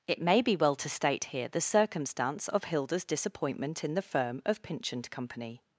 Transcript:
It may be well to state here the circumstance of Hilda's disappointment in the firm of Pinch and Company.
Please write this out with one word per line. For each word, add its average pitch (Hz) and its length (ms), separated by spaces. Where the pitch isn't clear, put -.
It - 140
may 180 200
be 233 140
well 151 200
to 139 140
state - 360
here 123 220
the 170 140
circumstance 151 840
of - 180
Hilda's 160 400
disappointment 151 800
in 151 100
the 185 80
firm 127 440
of 214 180
Pinch - 300
and 123 180
Company. 120 520